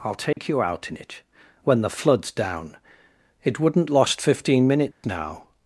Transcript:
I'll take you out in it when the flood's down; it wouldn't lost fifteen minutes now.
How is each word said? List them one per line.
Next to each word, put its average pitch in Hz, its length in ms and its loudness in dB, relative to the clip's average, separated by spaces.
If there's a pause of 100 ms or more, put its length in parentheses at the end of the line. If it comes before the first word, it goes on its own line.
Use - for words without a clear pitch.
I'll 104 120 -6
take - 340 -4
you 139 140 0
out 87 300 -4
in 78 60 -10
it - 260 -18 (420)
when 123 180 4
the 101 80 -2
flood's - 420 0
down; 87 460 -6 (640)
it 127 160 -2
wouldn't 160 300 2
lost 139 320 2
fifteen 131 460 2
minutes 139 400 -2
now. 80 400 -8 (180)